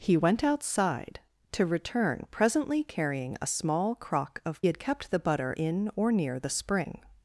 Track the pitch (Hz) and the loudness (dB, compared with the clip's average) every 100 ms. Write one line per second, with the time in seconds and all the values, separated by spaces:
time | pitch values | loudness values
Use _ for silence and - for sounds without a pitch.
0 | - 170 165 226 294 294 - - 190 127 | 4 4 4 4 2 0 -2 0 0 0
1 | - - _ _ _ - 175 170 - 240 | -8 -16 _ _ _ 0 2 2 0 0
2 | 196 - - - 220 302 285 302 302 - | 2 0 -6 2 4 4 0 -2 -2 -2
3 | 151 139 127 - 135 - 160 156 208 240 | -2 -2 -4 -6 -4 -2 0 2 0 -2
4 | - 151 139 - 165 151 180 160 - 277 | -2 -2 -2 -6 -8 0 0 0 -4 -4
5 | - 180 165 147 131 - 160 175 214 - | -2 -2 0 0 -2 -2 -2 -2 -2 -2
6 | 226 220 143 127 131 - - 202 151 - | 0 2 0 -2 -4 -6 -2 -2 -2 -10
7 | - - | -18 -20